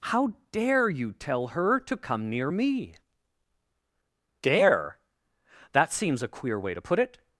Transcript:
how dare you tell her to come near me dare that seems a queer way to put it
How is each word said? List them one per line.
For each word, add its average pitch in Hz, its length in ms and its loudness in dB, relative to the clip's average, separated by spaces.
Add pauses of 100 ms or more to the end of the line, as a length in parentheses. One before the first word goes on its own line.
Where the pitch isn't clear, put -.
how 240 320 0 (180)
dare 240 380 2
you 123 240 -4
tell 123 360 -4
her 190 320 2
to - 140 -4
come 110 320 -4
near 123 220 -2
me 220 480 -2 (1500)
dare 131 580 2 (760)
that 151 180 4
seems 139 320 -2
a 117 60 -6
queer 113 280 -4
way 95 160 -4
to 87 100 -8
put 180 200 0
it 254 180 -2 (220)